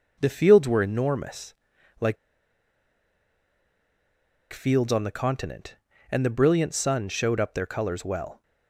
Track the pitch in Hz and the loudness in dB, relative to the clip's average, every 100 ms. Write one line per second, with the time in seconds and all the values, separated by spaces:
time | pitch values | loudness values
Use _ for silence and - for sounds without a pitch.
0 | _ _ 135 - 175 208 135 113 98 110 | _ _ -4 2 8 8 8 0 0 -2
1 | 135 131 - - - _ _ _ _ _ | -2 -4 -8 -14 -18 _ _ _ _ _
2 | 110 - _ _ _ _ _ _ _ _ | -4 -4 _ _ _ _ _ _ _ _
3 | _ _ _ _ _ _ _ _ _ _ | _ _ _ _ _ _ _ _ _ _
4 | _ _ _ _ _ - 135 131 120 113 | _ _ _ _ _ -6 0 0 2 -2
5 | 104 - 127 135 85 60 - - _ _ | -2 -4 -4 -4 -8 -12 -18 -20 _ _
6 | _ 127 127 117 143 170 156 - 139 135 | _ -2 -2 2 4 4 0 -4 -2 -4
7 | 98 - 117 113 107 - 92 - 104 87 | -4 -4 -2 -2 -2 -4 -6 -4 -4 -4
8 | 95 90 69 - _ _ | -6 -6 -8 -14 _ _